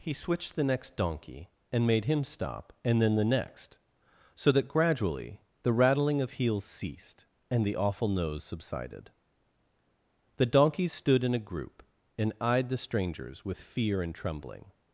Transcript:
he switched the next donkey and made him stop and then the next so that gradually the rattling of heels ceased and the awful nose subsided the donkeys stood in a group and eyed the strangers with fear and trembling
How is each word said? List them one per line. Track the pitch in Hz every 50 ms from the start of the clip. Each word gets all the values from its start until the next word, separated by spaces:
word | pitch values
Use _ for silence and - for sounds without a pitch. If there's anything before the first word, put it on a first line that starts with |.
he | - 165 143
switched | - - - 170 175 - - -
the | - 143
next | 135 131 127 - - -
donkey | - 95 85 80 73 - - 62 69 87 - _ _ _ _
and | - 120 120
made | 117 113 110 104
him | 117 156 151 135
stop | - - - 92 69 57 53 - - - _ -
and | 120 117 113
then | 113 110 110
the | 107 107
next | 110 127 123 - - - - - - - _ _ _ _ _ _ _ _ _ _ _ _
so | - - 147 131
that | 135 131 131
gradually | - 156 165 170 156 - 107 87 73 65 57 58 95 - _ _ _ _ -
the | 123 117
rattling | 117 123 127 139 143 143 147 147 143
of | 135 123
heels | - - 127 117 107 101 95
ceased | - - - - 82 65 - - - - - - _ _ _ _ _
and | 123 117 107
the | 101 -
awful | - 101 101 98 - 117
nose | 104 98 92 85 78 76 76 -
subsided | - - 82 - - - 65 62 64 52 50 - - _ _ _ _ _ _ _ _ _ _ _ _ _ _ _ _ _ _ _ _ _ _ _ _ _
the | - 127
donkeys | 120 117 139 143 156 - - 180 165 -
stood | - _ 143 135 123
in | 123 123 123
a | 117
group | 107 - 90 78 64 - _ - - _ _ _ _ _ _
and | - 107 110 - -
eyed | 117 117 120 131 131 123
the | 131
strangers | 123 - - - 107 92 90 80 - 65 60 67 - -
with | 98 92 -
fear | - - - 131 113 107 101 95
and | 87 85 82
trembling | - - 90 78 73 73 62 50 50 - 101 _ _ _ _